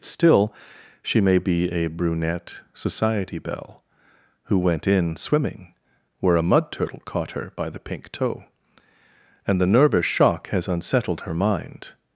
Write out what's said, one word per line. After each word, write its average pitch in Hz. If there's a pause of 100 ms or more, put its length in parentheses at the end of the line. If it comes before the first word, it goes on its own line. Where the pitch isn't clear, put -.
Still, 113 (520)
she -
may 95
be 87
a 85
brunette 82 (120)
society 101
belle, - (640)
who 101
went 87
in 87
swimming 113 (460)
where 90
a 82
mud 131
turtle -
caught -
her -
by 82
the 80
pink -
toe, 113 (1040)
and 95
the 92
nervous 113
shock 104
has -
unsettled 90
her -
mind. 85 (220)